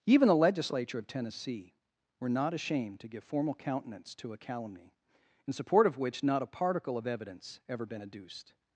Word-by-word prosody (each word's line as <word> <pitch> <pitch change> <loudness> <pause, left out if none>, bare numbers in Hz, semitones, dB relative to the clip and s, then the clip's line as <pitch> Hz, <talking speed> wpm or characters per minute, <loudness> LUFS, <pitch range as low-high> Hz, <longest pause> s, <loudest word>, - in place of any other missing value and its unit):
Even 270 +4 +9
the 185 - +8
legislature 155 -7 +3
of 110 - -8
Tennessee 115 -6 -7 0.5
were 125 - -4
not 135 +6 +1
ashamed 135 - -3
to 115 - -12
give 110 -2 -12
formal 145 0 -1
countenance 130 -6 -7
to 120 -3 -10
a - - -13
calumny 110 -8 -10 0.5
in - - -2
support - - +6
of 135 - -3
which 125 -2 -3
not 140 -1 +3
a 130 - -4
particle 175 -5 -1
of 115 +1 -7
evidence 110 -6 -8
ever 120 -2 -6
been 110 -1 -10
adduced. 100 -2 -14
125 Hz, 185 wpm, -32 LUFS, 110-145 Hz, 0.5 s, Even